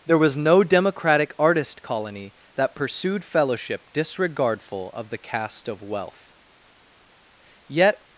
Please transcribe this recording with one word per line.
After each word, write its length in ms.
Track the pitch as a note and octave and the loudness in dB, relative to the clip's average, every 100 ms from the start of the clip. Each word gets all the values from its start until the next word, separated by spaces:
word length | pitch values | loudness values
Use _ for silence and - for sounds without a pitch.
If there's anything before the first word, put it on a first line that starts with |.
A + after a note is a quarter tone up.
There 140 | - E3 | 2 4
was 200 | D#3 C3+ | 4 2
no 260 | D3+ F#3 | 4 4
democratic 680 | F#3 F3+ G3 F#3+ E3 D3+ D3+ - | 6 4 2 0 2 2 2 2
artist 460 | D3+ E3 C#3+ - | 2 2 -2 -8
colony 500 | - A2+ G#2+ G2+ G2 _ _ | -6 -6 -6 -10 -14 _ _
that 200 | - C3+ | -4 -4
pursued 500 | - C#3 - F#3 G3 | -2 -4 -2 -2 -4
fellowship 640 | - E3 C#3 A#2+ - G2+ _ | -2 0 0 -2 -4 -10 _
disregardful 960 | D3 D#3 - F3+ D3 B2 G#2+ - G2 F#2 | -6 -4 -4 -4 0 -2 -2 -8 -10 -10
of 160 | A2+ A2 | -12 -12
the 80 | A2+ | -12
caste 520 | - A2+ A2 - - | -6 -6 -6 -8 -10
of 140 | G2+ | -12
wealth. 500 | G2+ G#2 F2+ - - _ _ _ _ _ _ _ _ _ _ _ _ _ _ | -8 -8 -8 -16 -20 _ _ _ _ _ _ _ _ _ _ _ _ _ _
Yet 340 | C#3+ F#3+ - _ | 2 2 2 _